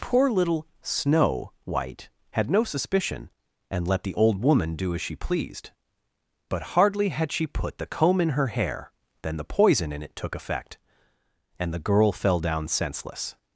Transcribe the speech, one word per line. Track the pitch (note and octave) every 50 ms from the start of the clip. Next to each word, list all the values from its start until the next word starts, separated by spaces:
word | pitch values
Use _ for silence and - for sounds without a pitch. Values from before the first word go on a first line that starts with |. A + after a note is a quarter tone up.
Poor | - - - B3 C#4 C4+
little | A3+ F#3 F3+ E3+ E3+ D#3 - _ _ _
Snow | _ - - - - C#3+ D3+ E3 C#3 D#2+ C2 B1 - - _ _ _
white | - E2 C#2 C2 C2 - - - - _ _ _ _
had | - A2+ G#2+ A2+
no | E3 G#3 A#3
suspicion, | - - C#3 - - - F#3+ - - - A#1 A1+ - _ _ _ _ _ _ _ _
and | - F2+ E2+
let | F2 F#2+ F2+ -
the | G2 E2
old | - A2 A2+ G#2 F#2+ G#2+
woman | C#3 D#3 A2+ E2 E2 E2
do | D2 F#2+ F2+ F2
as | E2
she | - - D#2
pleased, | - - - F3+ E3+ - A1 G#1 - - - _ _ _ _ _ _ _ _ _ _ _ _ _ _ _ _
but | F#2+ F2 - - -
hardly | F3 G3 G#3 G3 G3+ G#3 F#3+
had | B2+ C#3 E3 D3+
she | - - E3
put | D3 _ - G#2+ D#2+ -
the | - -
comb | - - - D#3+ F3 F#3 F#3
in | F3 E3
her | C3 C#3 C#3
hair | A#2+ - B2+ G2+ D2+ - - - - _ _ _ _ _ _
than | - D#2+ D#2+
the | D#2 D2
poison | _ - - G#3 G#3 D3 - E2+ D2+ D2
in | C#2+
it | D2+ - _
took | - - E2+ -
effect, | D#2 - - D#2+ B1+ - _ - _ _ _ _ _ _ _ _ _ _ _ _ _ _ _ _ _
and | F2+ E2+
the | D#2+ E2+
girl | D#2 - G2+ G#2 G#2+ G#2+
fell | F#2 - - G2 F2+ E2+
down | D#2+ E2 D#2+ D#2 D#2
senseless. | D2+ - - E2+ D2 C2+ - - - - - - - - _ _ _ _